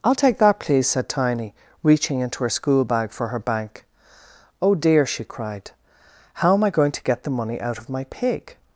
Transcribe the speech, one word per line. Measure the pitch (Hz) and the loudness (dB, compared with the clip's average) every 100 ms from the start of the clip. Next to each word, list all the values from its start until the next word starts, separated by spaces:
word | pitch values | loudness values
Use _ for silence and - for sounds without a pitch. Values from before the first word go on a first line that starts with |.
"I'll | 156 | 0
take | - 269 220 | 2 2 4
that, | 208 202 | 4 4
please," | - 135 131 | 0 2 2
said | 135 120 | -2 -4
Tiny, | - 123 120 110 _ _ _ | -2 -2 -2 -6 _ _ _
reaching | 156 151 - 135 | 4 4 2 -4
into | 123 - | -4 -2
her | 120 | -4
school | - - 135 | -2 0 2
bag | 120 117 110 | 2 0 -2
for | - 117 | -6 -6
her | 120 | -4
bank. | 113 110 107 - _ _ _ - - - _ _ | -4 -4 -6 -16 _ _ _ -20 -20 -20 _ _
"Oh, | 196 | 0
dear," | 185 160 156 | 2 4 4
she | 135 - | 2 -4
cried, | 113 - 107 104 - _ _ _ _ _ _ | -10 -10 -8 -8 -14 _ _ _ _ _ _
"how | - 170 | -2 2
am | 202 | 4
I | 208 | 2
going | 160 147 | 2 0
to | - | 0
get | - 120 | -4 -2
the | 147 | -2
money | 127 110 117 | -4 -4 -4
out | 120 110 | -6 -8
of | - | -8
my | 131 | -8
pig?" | 135 - 247 196 - - _ | -8 -4 -4 -4 -8 -20 _